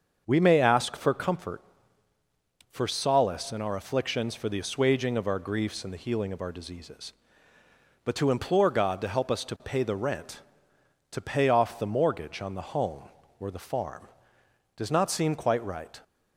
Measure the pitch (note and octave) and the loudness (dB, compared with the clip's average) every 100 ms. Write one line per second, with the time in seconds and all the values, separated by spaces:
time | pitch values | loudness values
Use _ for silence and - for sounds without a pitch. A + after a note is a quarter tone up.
0 | _ _ - D3 F3+ D#3+ B2 A#2+ - - | _ _ 2 6 8 8 8 6 2 0
1 | D3 C3 - F3+ - - _ _ _ _ | 0 2 -2 -2 -6 -12 _ _ _ _
2 | _ _ _ _ _ _ _ - A#2 - | _ _ _ _ _ _ _ -4 -4 -2
3 | C#3 C#3 A2 E2+ - A2 G#2+ G2 - C3+ | 4 4 4 -2 -6 -6 -4 -4 -2 -2
4 | B2 B2+ A2+ - A2 G2 - - C3 C3 | 0 -2 -2 -4 -4 -4 -4 2 4 4
5 | B2 A#2 G2+ F#2+ F2 G#2+ G#2+ - G2 F#2 | 2 0 0 -2 -2 -2 -2 -4 -10 -10
6 | A#2+ A2+ G2 F2+ F2+ F2 E2+ F2 E2 - | -4 -2 -2 -6 -8 -10 -12 -14 -14 -16
7 | - _ _ _ _ _ _ _ _ _ | -18 _ _ _ _ _ _ _ _ _
8 | - - C#3 A#2+ - F#3 G3 A#2 G2 F#2 | -6 0 0 0 2 4 4 4 0 0
9 | G#2 G2+ C3 A2+ - G#2+ - C3+ A2+ G2+ | -2 -2 0 -2 -4 -10 -4 -2 -2 -2
10 | C3 F2 - - - _ _ _ _ _ | -4 -6 -10 -20 -20 _ _ _ _ _
11 | _ - - C#3+ C#3 A#2+ A2+ - G#2 A#2 | _ -12 -4 2 4 4 2 -2 -4 0
12 | D#3+ A2 D2+ - G2 F#2+ - D3 A2 D2 | 0 0 -10 -10 -8 -8 -6 -4 -4 -6
13 | - - _ _ G2 F#2 - C3 E2+ - | -18 -20 _ _ -10 -10 -6 -6 -6 -10
14 | - _ _ _ _ _ _ - A2 D#3 | -20 _ _ _ _ _ _ -10 -2 0
15 | F#3+ - D#3 D3+ B2 A#2 G#2+ E2+ D#2 - | 0 0 -2 0 0 0 -2 -10 -12 -18
16 | _ _ _ | _ _ _